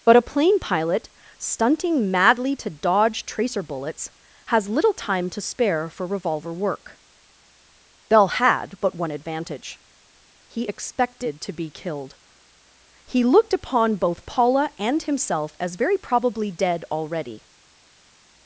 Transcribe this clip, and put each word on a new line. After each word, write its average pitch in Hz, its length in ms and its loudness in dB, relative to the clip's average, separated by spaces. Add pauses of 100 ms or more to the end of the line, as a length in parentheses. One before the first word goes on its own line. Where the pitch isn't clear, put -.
But 226 100 10
a 240 60 8
plane 330 380 2
pilot, 170 500 -2 (280)
stunting 269 720 0
madly 226 480 4
to - 120 -8
dodge 196 560 0
tracer - 380 -4
bullets, 143 480 -8 (360)
has 208 220 0
little 349 240 2
time 180 360 -2
to 196 120 -8
spare 170 480 -2
for 180 180 -8
revolver 170 460 -4
work. 180 460 -6 (1080)
Bell 214 180 8
had 175 540 0
but 196 140 0
one 165 160 -4
advantage. 160 680 -8 (680)
He 233 200 -4
expected 233 760 -2
to 180 120 -8
be 160 160 -6
killed. 147 460 -10 (920)
He 247 180 0
looked 294 300 6
upon 226 440 0
both 175 280 -2
Paula 262 540 2
and 254 240 -2
himself 170 560 -4
as 175 180 -6
very 349 200 0
probably 226 540 -2
dead 170 400 -2
already. 156 520 -6 (1040)